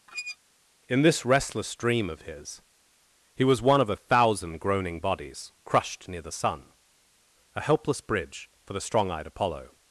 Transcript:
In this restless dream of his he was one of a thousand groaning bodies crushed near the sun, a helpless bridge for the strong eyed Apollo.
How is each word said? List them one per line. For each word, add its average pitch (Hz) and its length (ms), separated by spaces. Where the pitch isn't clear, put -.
In 127 120
this 160 220
restless 117 520
dream 117 340
of 78 140
his 73 380
he 131 100
was 120 180
one 139 160
of 110 100
a 95 60
thousand 101 680
groaning 92 400
bodies 80 540
crushed - 460
near 87 140
the 80 80
sun, 85 420
a 104 60
helpless 147 400
bridge - 480
for - 80
the 98 80
strong 101 300
eyed 78 160
Apollo. 73 480